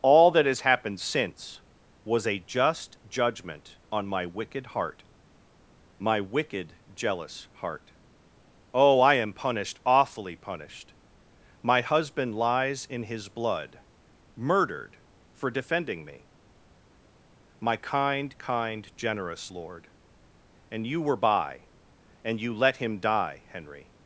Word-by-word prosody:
All 160 Hz, +6 st, +10 dB
that 160 Hz, -4 st, +6 dB
has 130 Hz, -1 st, +1 dB
happened 115 Hz, -7 st, +3 dB
since, -, -, -3 dB, 0.4 s
was 115 Hz, 0 st, 0 dB
a 100 Hz, -, 0 dB
just 90 Hz, -, 0 dB
judgment -, -, -3 dB
on 105 Hz, -2 st, -2 dB
my 95 Hz, -2 st, -2 dB
wicked 115 Hz, +9 st, -8 dB
heart -, -, -5 dB, 1.0 s
my 110 Hz, +2 st, +2 dB
wicked 100 Hz, -, -4 dB, 0.2 s
jealous -, -, -5 dB
heart. -, -, -9 dB, 0.8 s
Oh, 135 Hz, +1 st, +8 dB
I 140 Hz, +3 st, +9 dB
am 115 Hz, -6 st, +1 dB
punished 105 Hz, -1 st, -3 dB
awfully 125 Hz, -8 st, +4 dB
punished! -, -, -13 dB, 0.7 s
My 125 Hz, 0 st, +5 dB
husband 140 Hz, -4 st, 0 dB
lies 130 Hz, +4 st, +1 dB
in 120 Hz, -3 st, -7 dB
his 110 Hz, -3 st, -9 dB
blood 115 Hz, +3 st, -4 dB, 0.5 s
murdered -, -, 0 dB, 0.3 s
for -, -, -4 dB
defending 135 Hz, -, -2 dB
me, -, -, -20 dB, 1.3 s
my 115 Hz, 0 st, +1 dB
kind, 140 Hz, +2 st, -1 dB
kind, 115 Hz, -4 st, -4 dB
generous 100 Hz, -7 st, -5 dB
lord 90 Hz, -3 st, -14 dB, 0.8 s
and 110 Hz, 0 st, -6 dB
you 160 Hz, +6 st, -2 dB
were 150 Hz, -2 st, +1 dB
by, -, -, +1 dB, 0.6 s
and 110 Hz, -1 st, -3 dB
you 120 Hz, +1 st, -3 dB
let 130 Hz, +4 st, +4 dB
him 110 Hz, -5 st, -4 dB
die, 110 Hz, +3 st, 0 dB
Henry!" 75 Hz, -2 st, -15 dB
115 Hz, 120 wpm, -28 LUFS, 105-135 Hz, 1.3 s, All